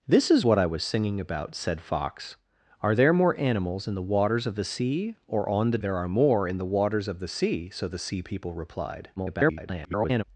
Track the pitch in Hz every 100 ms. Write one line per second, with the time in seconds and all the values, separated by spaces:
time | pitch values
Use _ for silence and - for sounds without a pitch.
0 | - 202 - 302 120 101 87 82 - 113
1 | 104 101 90 78 - - - 82 - 80
2 | 69 - - - _ _ _ _ 104 110
3 | 139 175 180 - 135 110 90 92 110 98
4 | 92 101 104 117 117 104 98 - 123 147
5 | 220 226 _ 110 104 101 113 113 101 92
6 | 90 101 143 110 90 92 92 98 104 107
7 | 98 90 92 - 202 92 87 - 92 87
8 | - 95 - 95 90 85 80 - 73 76
9 | - - 95 95 143 78 - 87 73 95
10 | 123 123 101